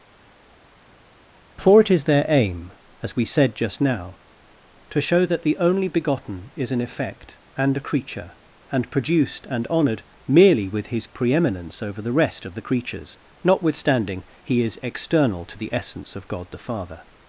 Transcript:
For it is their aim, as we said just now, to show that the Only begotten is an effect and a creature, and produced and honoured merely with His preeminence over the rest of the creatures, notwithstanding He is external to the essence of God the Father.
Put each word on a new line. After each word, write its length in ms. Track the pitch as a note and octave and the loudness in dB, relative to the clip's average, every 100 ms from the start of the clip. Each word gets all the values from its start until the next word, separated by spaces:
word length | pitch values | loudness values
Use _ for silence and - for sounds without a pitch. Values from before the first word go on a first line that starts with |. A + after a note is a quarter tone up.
| _ _ _ _ _ - _ _ _ - - - - - - - | _ _ _ _ _ -20 _ _ _ -20 -20 -20 -20 -20 -20 0
For 220 | F#3+ G#3+ | 8 8
it 100 | G#3+ | 8
is 140 | F3 D3 | 2 4
their 180 | C#3+ D3 | 2 4
aim, 420 | D3 G#2 F2 F2+ - - - | 2 2 -2 -12 -18 -20 -10
as 160 | - - | -6 -2
we 80 | A#2 | 0
said 280 | - C3+ | 2 2
just 280 | - A2+ - | 2 -4 0
now, 340 | C#3 A2 E2+ - _ _ - - _ _ - | -2 -2 -8 -16 _ _ -20 -20 _ _ -6
to 120 | D3+ | -4
show 240 | - F3 F3 | 2 2 2
that 160 | E3+ | 0
the 160 | D3+ D3+ | 0 2
Only 320 | F3 F#3+ F#3+ | 2 2 0
begotten 600 | E3+ D#3 C3+ - F#2 G2 - | 0 0 -2 -4 -10 -10 -8
is 160 | B2 | -2
an 80 | B2+ | -2
effect 580 | A#2+ - A#2+ - - - _ - | -4 -6 -8 -8 -20 -20 _ -2
and 180 | C#3 C3+ | 0 0
a 60 | |
creature, 500 | - C#3+ - A2 F2 - _ _ - | -2 -4 -4 -12 -12 -20 _ _ -4
and 180 | C3+ A#2+ | -4 -2
produced 560 | C#3 B2 E3 C3 - - | -4 0 2 0 -4 -6
and 180 | B2 A#2+ | -6 -2
honoured 360 | E3 C#3 A2 - - - | 0 0 -2 -8 -16 4
merely 440 | C#3+ G3 C3 G2 | 6 8 6 0
with 160 | G#2 - | -4 -4
His 200 | A#2 - | -6 -6
preeminence 760 | - A#2+ D3 D#3+ F#2 E2+ - | -2 0 2 2 -2 -8 -8
over 200 | G#2 G2+ | -8 -6
the 120 | A2 | -2
rest 320 | C3 D3 - F#2 | 0 0 -2 -10
of 80 | |
the 80 | F#2+ | -12
creatures, 560 | - B2+ - F2+ D#2 - _ _ | -4 -4 -4 -12 -14 -18 _ _
notwithstanding 800 | E3+ F#3+ E3 - - B2+ G2 F#2+ - - | 2 2 0 0 0 0 0 -6 -12 -20
He 220 | - A#2+ | -2 0
is 160 | A2+ - | 0 -4
external 640 | B2+ - - D#3+ C3 F2+ | -10 -8 0 2 2 0
to 140 | E2+ G#2 | -10 -10
the 140 | A2 | -6
essence 420 | A#2+ - F2 - G2 | -4 -6 -12 -12 -14
of 140 | - | -8
God 200 | F#2+ F2 | -10 -8
the 60 | - | -12
Father. 440 | - A2 F2 D#2+ - - | -8 -8 -8 -14 -18 -20